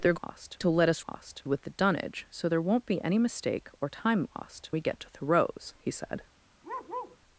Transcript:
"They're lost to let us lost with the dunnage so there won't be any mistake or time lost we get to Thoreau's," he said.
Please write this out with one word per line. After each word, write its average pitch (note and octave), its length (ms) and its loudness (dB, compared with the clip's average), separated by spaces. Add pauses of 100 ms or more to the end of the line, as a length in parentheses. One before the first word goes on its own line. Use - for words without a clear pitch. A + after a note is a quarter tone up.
"They're F3 220 2
lost - 360 -14
to F3+ 100 4
let E3 200 6
us - 180 0
lost - 380 -14
with C#3 160 0
the - 80 -10
dunnage - 580 0
so - 180 -4
there E3 140 2
won't G#3 240 2
be F3+ 160 0
any F#3 160 2
mistake - 520 0 (120)
or C#3+ 80 -2
time A3 480 0
lost - 340 -14
we D#3+ 100 -2
get - 200 -4
to - 80 -16
Thoreau's," - 720 0
he - 100 -2
said. - 320 -8 (1160)